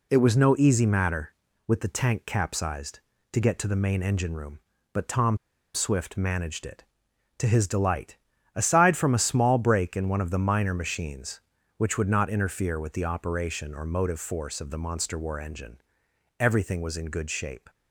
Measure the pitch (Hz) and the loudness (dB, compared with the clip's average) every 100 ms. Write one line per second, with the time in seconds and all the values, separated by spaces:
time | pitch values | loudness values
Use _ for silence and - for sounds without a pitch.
0 | _ 135 123 117 135 135 143 117 113 101 | _ 4 6 6 6 6 6 6 4 4
1 | 90 82 76 _ _ _ - 113 107 - | 2 -2 -8 _ _ _ -2 0 0 -2
2 | 127 110 - 107 90 - 82 73 71 - | 0 0 -2 -2 -2 -4 -6 -6 -10 -16
3 | _ _ _ 120 113 92 101 98 98 98 | _ _ _ 0 0 0 -2 0 0 0
4 | 92 98 87 80 73 73 _ _ _ - | 0 0 -2 -6 -10 -14 _ _ _ -6
5 | - 131 117 110 _ _ _ - - 98 | -4 0 0 0 _ _ _ -6 0 0
6 | - - 95 92 82 - 76 - _ _ | -2 -4 -2 -2 -4 -8 -12 -16 _ _
7 | _ _ _ _ 117 117 95 101 95 82 | _ _ _ _ 2 2 2 0 0 0
8 | - - _ _ _ - - 165 175 175 | -6 -20 _ _ _ -4 2 6 6 4
9 | 147 120 - 127 120 127 117 107 87 101 | 2 2 2 2 2 4 4 2 2 -2
10 | 95 98 92 92 98 104 98 90 82 - | -2 0 0 0 2 2 0 -2 -6 -6
11 | 80 67 65 - _ _ _ _ 113 - | -6 -8 -12 -14 _ _ _ _ -2 0
12 | 98 104 104 104 98 - 92 80 78 - | 0 2 0 0 -2 -2 -4 -2 -4 -4
13 | 85 85 87 85 85 - 73 73 78 87 | -4 -4 -4 -2 -4 -6 -10 -8 -4 -2
14 | 90 80 - 85 71 - 76 78 82 82 | -2 -2 -6 -6 -6 -10 -8 -6 -6 -6
15 | - 82 80 76 76 73 58 57 _ _ | -6 -6 -6 -8 -10 -12 -16 -20 _ _
16 | _ _ _ _ 120 110 95 90 82 82 | _ _ _ _ 2 2 0 -4 -4 -6
17 | 80 82 76 - 76 64 - _ _ | -6 -6 -6 -6 -8 -12 -18 _ _